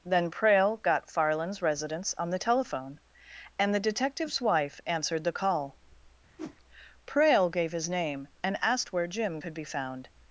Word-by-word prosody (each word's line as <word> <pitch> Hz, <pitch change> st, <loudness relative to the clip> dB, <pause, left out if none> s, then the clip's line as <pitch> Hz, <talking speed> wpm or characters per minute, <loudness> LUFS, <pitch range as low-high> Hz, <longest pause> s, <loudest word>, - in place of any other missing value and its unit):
Then 180 Hz, -2 st, +1 dB
Prale 205 Hz, +2 st, +5 dB
got 220 Hz, -, 0 dB
Farland's 165 Hz, +5 st, 0 dB
residence 155 Hz, +2 st, -1 dB
on 170 Hz, 0 st, -4 dB
the 185 Hz, -, -1 dB
telephone, 210 Hz, -, -1 dB, 0.6 s
and 200 Hz, +1 st, +3 dB
the 205 Hz, 0 st, 0 dB
detective's 270 Hz, +7 st, -1 dB
wife 155 Hz, -11 st, +1 dB
answered 160 Hz, -1 st, -1 dB
the 175 Hz, -, +1 dB
call. 165 Hz, -8 st, -2 dB, 1.3 s
Prale 285 Hz, -, +5 dB
gave 170 Hz, -1 st, -1 dB
his 170 Hz, -1 st, -3 dB
name, 155 Hz, -6 st, -3 dB, 0.2 s
and 195 Hz, +2 st, -1 dB
asked 245 Hz, +2 st, +1 dB
where 175 Hz, -2 st, -1 dB
Jim 190 Hz, -3 st, -3 dB
could 155 Hz, +2 st, -9 dB
be 155 Hz, -1 st, -9 dB
found. 130 Hz, -4 st, -7 dB
175 Hz, 150 wpm, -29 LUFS, 155-205 Hz, 1.3 s, Prale